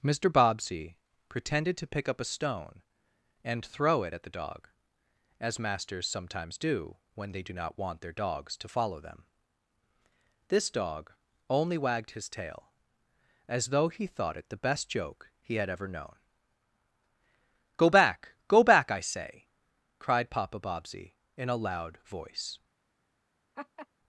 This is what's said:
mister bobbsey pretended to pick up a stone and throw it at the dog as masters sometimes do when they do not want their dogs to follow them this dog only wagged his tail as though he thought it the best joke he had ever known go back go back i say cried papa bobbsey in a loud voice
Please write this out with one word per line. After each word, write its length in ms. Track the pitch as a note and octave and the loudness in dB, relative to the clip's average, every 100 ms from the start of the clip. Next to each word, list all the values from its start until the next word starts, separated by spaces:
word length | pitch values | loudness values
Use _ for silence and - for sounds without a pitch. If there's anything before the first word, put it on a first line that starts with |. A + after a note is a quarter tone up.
mister 260 | C#3+ D3 F#3 | 0 2 6
bobbsey 680 | D3+ A#2+ A2+ - E2+ D#2+ - _ _ _ | 8 8 6 -4 -6 -8 -14 _ _ _
pretended 480 | B2+ - D3+ E3 F3+ | -8 0 0 0 -2
to 100 | D3 | -4
pick 220 | D3+ C3+ | -4 -2
up 100 | B2+ | -4
a 60 | |
stone 560 | A#2+ - D3 G2+ D2+ F#2+ _ _ _ _ _ _ | -4 -2 -2 -4 -8 -16 _ _ _ _ _ _
and 200 | A#2+ A#2 | -4 -4
throw 400 | - - D3+ D#3 | -6 0 4 4
it 120 | F2+ | 0
at 100 | E2+ | -6
the 60 | - | -10
dog 380 | F2 D#2 - - _ _ _ _ _ _ _ | -8 -8 -10 -18 _ _ _ _ _ _ _
as 200 | A2+ A2+ | -6 -4
masters 480 | A2 G2 - F#2+ - | -4 -4 -6 -6 -4
sometimes 500 | G2+ F2+ F#2 E2+ - | -6 -6 -8 -8 -4
do 380 | D#3+ A#2+ D2+ - _ - | -2 -2 -4 -14 _ -12
when 160 | G2+ | -8
they 100 | F#2+ | -8
do 100 | F2+ | -8
not 260 | F2+ E2 - | -6 -6 -4
want 220 | F#2+ E2 | -6 -6
their 140 | F2 | -10
dogs 420 | E2 G2 D2 - - | -4 -4 -4 -8 -14
to 120 | - | -6
follow 320 | B2 A2 D#2+ | -2 -2 -4
them 240 | D#2 - - _ _ _ _ _ _ _ _ _ _ _ _ | -14 -20 -20 _ _ _ _ _ _ _ _ _ _ _ _
this 200 | G3+ - | 0 0
dog 420 | A#2 F2 D#2 - _ _ _ _ | -2 -2 -4 -10 _ _ _ _
only 280 | C3+ E3 E3+ | 0 2 0
wagged 340 | C3+ A#2 G#2+ | 0 -2 -4
his 180 | A2+ - | -12 -12
tail 420 | - E2+ - _ _ _ _ _ _ _ _ - | -8 -8 -10 _ _ _ _ _ _ _ _ -6
as 200 | B2 A#2 | -4 0
though 200 | C#3 E3 | 2 2
he 180 | - G3+ | 0 -8
thought 320 | - E2+ D#2 | -2 -4 -4
it 120 | - | -10
the 80 | G2+ | -4
best 300 | B2+ C#3+ - | -2 -2 -2
joke 440 | - D#2 - - _ | -4 -4 -10 -20 _
he 140 | - A2 | -4 -2
had 140 | F#2+ | -2
ever 180 | F2+ F#2+ | -4 -6
known 300 | E2+ D2 - _ _ _ _ _ _ _ _ _ _ _ _ _ _ _ - | -8 -12 -18 _ _ _ _ _ _ _ _ _ _ _ _ _ _ _ 6
go 140 | E3 | 8
back 440 | F#3+ D#3 - - _ _ | 10 6 2 -14 _ _
go 160 | G#3+ | 8
back 280 | A#3+ F#3+ - | 10 8 6
i 80 | G2 | -4
say 480 | - - - - _ _ _ _ _ _ | -4 -8 -10 -14 _ _ _ _ _ _
cried 320 | - A#2+ A#2+ | 2 2 2
papa 300 | - G2 G#2+ | -2 -2 -4
bobbsey 560 | G2+ E2+ - F#2 F#2 _ _ - | -4 -6 -8 -14 -14 _ _ -6
in 140 | B2+ | -2
a 60 | A#2+ | 0
loud 420 | G#2+ F2 E2 D#2+ - | -2 -2 -6 -12 -12
voice 540 | F#2 D#2+ - - - _ _ _ _ _ _ _ _ _ - C#4+ - C#4+ _ | -10 -8 -10 -10 -12 _ _ _ _ _ _ _ _ _ -16 -16 -16 -20 _